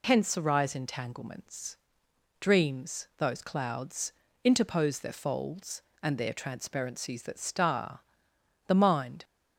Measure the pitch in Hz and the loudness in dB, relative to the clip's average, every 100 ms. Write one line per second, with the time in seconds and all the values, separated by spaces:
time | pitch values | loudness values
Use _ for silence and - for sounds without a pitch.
0 | - 247 - - 151 143 139 139 131 - | 6 4 4 0 2 2 2 -2 -6 -6
1 | 123 120 117 - - - - - _ _ | -8 -8 -12 -12 -16 -12 -12 -12 _ _
2 | _ _ _ _ 185 196 151 131 131 - | _ _ _ _ 4 6 4 -2 -8 -12
3 | - _ 143 120 - 151 123 123 135 - | -12 _ -2 -2 -6 -4 -4 -6 -8 -8
4 | - _ _ _ 247 247 208 175 151 135 | -8 _ _ _ 4 4 4 2 2 0
5 | - - 143 131 135 175 - - _ _ | -8 -6 -4 -2 -4 -8 -12 -14 _ _
6 | 156 139 117 - 139 123 - 139 127 123 | -4 -2 -2 -4 -8 -8 -6 -6 -6 -8
7 | - 120 - - - - 170 127 - 135 | -8 -8 -10 -8 -6 0 2 0 -6 -14
8 | _ _ _ _ _ _ - 190 202 151 | _ _ _ _ _ _ 2 6 6 4
9 | 123 135 - _ _ | -2 -12 -18 _ _